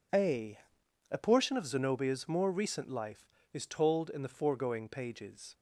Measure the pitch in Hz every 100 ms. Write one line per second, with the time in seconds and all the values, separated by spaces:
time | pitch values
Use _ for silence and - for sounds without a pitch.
0 | _ 196 190 123 110 101 - _ _ _
1 | _ 135 - 254 - 262 143 135 135 131
2 | 135 131 - 165 190 180 208 - 131 127
3 | 107 107 _ _ _ 143 - - 156 160
4 | 160 147 135 - 151 127 127 113 110 139
5 | 123 113 101 101 - -